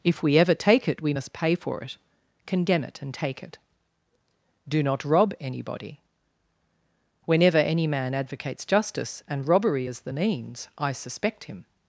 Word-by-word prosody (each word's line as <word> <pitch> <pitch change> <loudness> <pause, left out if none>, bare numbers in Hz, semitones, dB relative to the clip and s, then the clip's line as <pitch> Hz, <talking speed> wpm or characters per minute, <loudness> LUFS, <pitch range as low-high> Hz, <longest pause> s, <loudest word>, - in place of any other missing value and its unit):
If 175 -1 +1
we 150 -1 +5
ever 170 +1 +6
take 215 +9 +4
it, - - -1
we 150 -2 0
must 135 -2 -5
pay 165 +1 +1
for - - -6
it - - -11 0.5
condemn 180 -4 +1
it 145 - -13
and 135 -1 -8
take 135 -2 -5
it - - -16 1.1
do 155 +1 +1
not 135 +1 -1
rob 175 +7 +4
anybody. 130 -2 -9 1.3
Whenever 165 +1 +5
any 160 +2 +3
man 135 -3 -2
advocates 135 0 -6
justice, 210 +1 -1
and 140 -1 -5
robbery 170 - +3
as 125 -1 -8
the 130 - -9
means, 135 - -4
I 145 -1 -2
suspect 210 - -5
him. - - -15
155 Hz, 160 wpm, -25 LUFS, 135-175 Hz, 1.3 s, ever